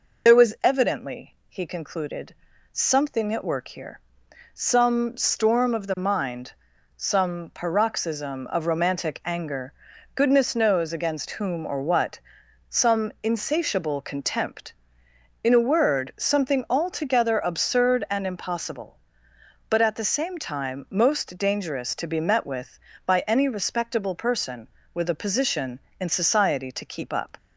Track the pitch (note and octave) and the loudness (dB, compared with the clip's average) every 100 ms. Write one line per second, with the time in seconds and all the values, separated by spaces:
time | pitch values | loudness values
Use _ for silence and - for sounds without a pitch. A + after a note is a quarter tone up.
0 | _ _ A#3 A#3+ A#3 - B3+ C4+ G#3+ C#3 | _ _ 8 10 8 6 2 4 0 0
1 | C#3 A#2+ C#3 _ _ - F3 F3 D3+ E3+ | -6 -10 -14 _ _ -8 -6 -6 -6 -6
2 | D3 C#3+ C#3+ - _ - _ - - C4+ | -6 -8 -10 -18 _ -20 _ -6 0 2
3 | D4 A3+ G#3+ A3 F#3 C3+ - - - - | 2 -2 -2 -4 -2 -4 -6 -14 -14 -16
4 | _ _ _ - - - - A#3+ A#3+ A#3+ | _ _ _ -20 -20 -8 0 4 4 2
5 | A#3+ - - - A3 A#3+ B3 A3+ G3 F#3 | -2 -2 -4 2 2 4 2 -2 -2 -2
6 | F#3 G3 C3+ B2 B2+ - _ _ _ _ | 0 0 -2 -6 -12 -18 _ _ _ _
7 | - G3 F#3 F3 E3+ - E3+ F#3 A3 - | 0 0 0 -2 -10 -8 -2 0 0 -2
8 | E3+ D3 C#3+ C3 C3 E3+ D#3+ E3 F3 F3+ | -6 -4 -6 -6 -4 -2 -2 0 0 0
9 | E3 - - F3 D#3+ C3+ C3 _ - - | -4 -6 -6 -6 -4 -6 -8 _ -20 -20
10 | - - C4+ C#4 B3+ A#3 A3 F#3 D#3+ D#3 | -12 0 4 4 4 2 4 4 0 -2
11 | E3 D#3 - - G3 E3+ D#3+ C#3 C#3+ E3+ | -2 -4 -8 -6 -4 -4 -4 -4 2 2
12 | B2 - _ - _ _ _ - A#3 A3+ | 0 -6 _ -20 _ _ _ 0 2 2
13 | G#3+ - A3+ A3+ - D#4+ D#4 F#3+ D#3 C#3+ | 0 -4 -2 -2 0 -2 0 -2 -2 -4
14 | - C#3 - A#3 D#3 - - _ _ _ | -4 -6 -4 -4 -4 -6 -18 _ _ _
15 | _ _ _ _ A#3 A#3+ A#3 E4 G#3 C3+ | _ _ _ _ 4 4 4 2 4 2
16 | C3 - - C#4+ C4 C4+ - C4 F4+ - | -2 -6 0 0 2 0 0 0 0 -4
17 | C#4 B3 A3+ A3 F3+ E3+ - B3 B3 B3+ | 0 2 2 0 -2 -4 0 2 2 2
18 | - G3+ F#3+ F#3 - F3 - C3 A2 _ | 0 -4 -4 -6 -6 -6 -6 -10 -12 _
19 | _ _ _ _ - _ _ A3 A3 A3 | _ _ _ _ -20 _ _ 4 4 2
20 | G#3 - F4 F4+ - D3 C3 C3+ - F#3+ | -4 -2 -4 -6 -6 -4 -4 -6 -4 2
21 | B3 D4+ - F#3 G3 G#3 F3+ C3+ B2 - | 4 2 -6 -2 -2 0 -4 -4 -6 -6
22 | D#3+ D#3+ E3 A3 C#3 C3 - - - - | -2 -2 2 0 0 -8 -8 -18 -20 -10
23 | - F#3 - A#3+ C#4 G#3+ - A#3 A#3 A#3 | 0 0 2 2 2 0 -4 -4 -2 -2
24 | G3 F3 A#3+ A#3+ - A#2+ A2 _ _ E3+ | -2 -2 -2 -2 -4 -8 -14 _ _ -4
25 | E3+ D#3+ G#3 F#3+ C4+ D#3 C3 B2 _ _ | -2 -2 -2 0 0 -2 -4 -8 _ _
26 | F3+ - F3 G#3+ F#3+ C#3 C3 - - - | -4 -2 0 2 2 0 -4 -10 -12 -10
27 | D3 B2+ - - _ | -4 -4 -6 -16 _